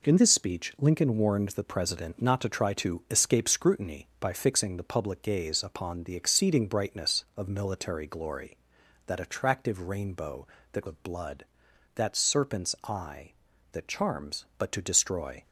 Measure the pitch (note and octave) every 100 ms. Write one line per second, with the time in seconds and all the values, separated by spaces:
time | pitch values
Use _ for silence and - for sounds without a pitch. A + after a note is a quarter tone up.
0 | - F3+ A#3 - F#2+ F2+ - - C#3+ D#3
1 | D3 A2 G#2+ G2+ G2 - - - F2 F2
2 | E2 - A#2+ B2+ A#2 - G2+ G2+ F#2+ F2
3 | _ A2 - A#2+ - - F3 - F#2 D2
4 | - _ F#2 F2+ C3+ - G#2 F2+ - A#2+
5 | G2+ F#2 - G2+ D#2+ D2+ F#2+ - F2+ F2
6 | E2+ F2 - - F#3+ D3+ G#2 G#2+ G2 G2+
7 | D2+ - - - F#2+ G2 G2+ F#2 - E2
8 | D#2 E2+ D#2+ C#2 C2+ - _ _ _ _
9 | - F#2 F2+ - C3 C3 - F#2+ F2+ G2
10 | G2+ F2 D#2 C2+ - - _ G2+ G2 D2+
11 | - F2 D#2+ C#2 - _ _ _ _ -
12 | G#2+ - - D3 C3+ G#2 F2 - - G2+
13 | D#2+ C#2+ - _ _ _ _ E2 - -
14 | G3 D#2+ D2 - - _ - - F2+ F#2
15 | - F#2 C#2+ B1+ _